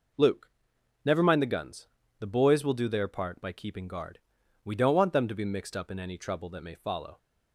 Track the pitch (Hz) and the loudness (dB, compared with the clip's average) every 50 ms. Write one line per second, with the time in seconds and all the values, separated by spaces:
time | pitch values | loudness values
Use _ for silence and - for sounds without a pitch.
0 | _ _ _ - 147 131 - - - _ _ _ _ _ _ _ _ _ _ _ | _ _ _ 4 4 4 4 0 -12 _ _ _ _ _ _ _ _ _ _ _
1 | _ 139 156 165 175 175 165 147 139 120 107 87 73 64 - - - _ _ _ | _ 2 4 4 6 6 6 4 2 0 -2 -4 -4 -8 -16 -20 -20 _ _ _
2 | _ _ _ _ 110 98 98 123 131 139 147 147 139 143 135 120 120 117 110 104 | _ _ _ _ -10 -4 2 4 6 6 6 4 2 -2 0 0 -2 -2 0 -2
3 | 101 95 - - 92 90 87 - - 92 90 - - 104 - - 92 90 95 87 | -2 -4 -4 -6 -6 -6 -8 -10 -10 -10 -10 -8 -10 -10 -10 -8 -10 -8 -8 -10
4 | 80 - - - _ _ _ _ _ _ _ _ _ 104 104 104 123 131 147 175 | -10 -10 -14 -20 _ _ _ _ _ _ _ _ _ -8 -2 2 2 4 4 4
5 | 196 185 - 143 127 107 110 101 104 101 98 95 - - - 98 90 - 98 92 | 2 4 2 0 0 0 -4 -4 -4 -4 -4 -4 -6 -8 -10 -10 -8 -8 -8 -8
6 | 90 92 92 85 - - 95 85 90 87 87 87 78 85 80 _ _ 107 92 82 | -8 -8 -10 -10 -6 -8 -6 -6 -8 -12 -12 -12 -12 -12 -16 _ _ -6 -6 -6
7 | 73 - 78 _ _ _ _ _ _ _ | -8 -12 -18 _ _ _ _ _ _ _